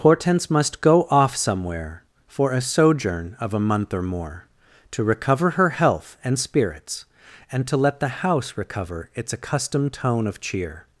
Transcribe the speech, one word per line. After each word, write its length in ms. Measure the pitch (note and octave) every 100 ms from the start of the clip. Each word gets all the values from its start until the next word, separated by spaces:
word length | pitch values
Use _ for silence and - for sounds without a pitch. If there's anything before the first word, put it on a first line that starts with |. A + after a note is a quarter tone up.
Hortense 480 | D#3 D#3+ F3+ F3 -
must 320 | D3+ C#3+ -
go 240 | D#3 E3+ E3+
off 260 | C#3+ C3+ -
somewhere, 640 | - F#2+ F2+ E2+ D#2+ E2 _ _
for 280 | _ - C#3
a 60 | B2+
sojourn 760 | B2+ - D#3+ D3+ G#2 E2+ E2+ -
of 140 | A2+
a 60 | G#2+
month 340 | G#2 G#2 G2+
or 80 | F#2+
more, 460 | F#2 F2 D#2+ E2+ _ _ _ _ _
to 140 | -
recover 480 | G#2+ A2 - C3+ F3
her 180 | F#3 F3+
health 480 | - D#3+ E2 - -
and 160 | B2+ C3+
spirits 680 | - D3+ G2+ D2+ - - - _ - - -
and 160 | B2+ C3
to 100 | C#3
let 220 | C#3+ C#3
the 80 | C#3
house 500 | - F#3 D#3 - -
recover 540 | G2 G#2 F2 E2+ D#2
its 180 | - A2+
accustomed 600 | - - C#3+ - C#3+ C#3+
tone 320 | - C3 A#2
of 140 | G#2+ -
cheer. 480 | - G2 E2+ D#2 _ _